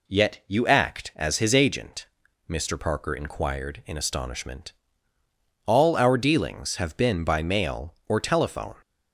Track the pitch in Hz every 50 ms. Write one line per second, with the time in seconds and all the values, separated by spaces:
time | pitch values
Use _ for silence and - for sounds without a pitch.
0 | _ _ 98 98 104 - - - _ _ 95 113 120 - 139 131 - - - -
1 | - - _ - - 78 76 - 110 107 120 135 143 120 - - - - - -
2 | - _ _ _ _ _ _ _ _ - 85 78 - - 85 76 - 85 76 71
3 | - 78 71 62 73 73 - - 80 71 69 67 67 73 71 - - - 82 76
4 | - - - 76 64 64 62 - - 62 65 67 - - _ _ _ _ _ _
5 | _ _ _ _ _ _ _ _ _ _ _ _ _ - 110 131 156 165 160 -
6 | 123 127 131 123 120 139 160 139 85 60 50 104 69 - - - 92 82 - -
7 | 120 123 104 85 82 80 80 78 80 85 95 107 92 71 62 58 76 80 _ _
8 | _ - 107 107 - - 170 165 135 - - - 107 101 104 - _ _ _ _
9 | _ _